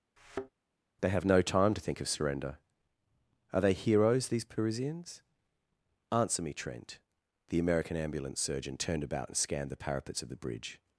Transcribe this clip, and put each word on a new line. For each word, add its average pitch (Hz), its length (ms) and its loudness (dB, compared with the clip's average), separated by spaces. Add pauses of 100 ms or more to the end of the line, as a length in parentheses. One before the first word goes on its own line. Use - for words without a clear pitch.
(1000)
They 92 100 2
have 95 140 0
no 95 180 8
time 101 320 4
to - 60 -4
think - 200 -6
of 71 80 -4
surrender. 71 500 -4 (920)
Are 95 100 2
they 98 100 6
heroes, 110 560 4
these 117 160 -2
Parisians? 127 800 -4 (920)
Answer 110 300 2
me, 76 100 -4
Trent!" - 480 -10 (480)
The 85 100 2
American 85 380 2
Ambulance 73 440 -4
surgeon 69 360 -4
turned 78 280 -2
about 67 240 -4
and - 80 -10
scanned 69 340 -2
the 65 60 -6
parapets - 460 -6
of 62 60 -12
the 62 80 -10
bridge. 58 440 -8 (180)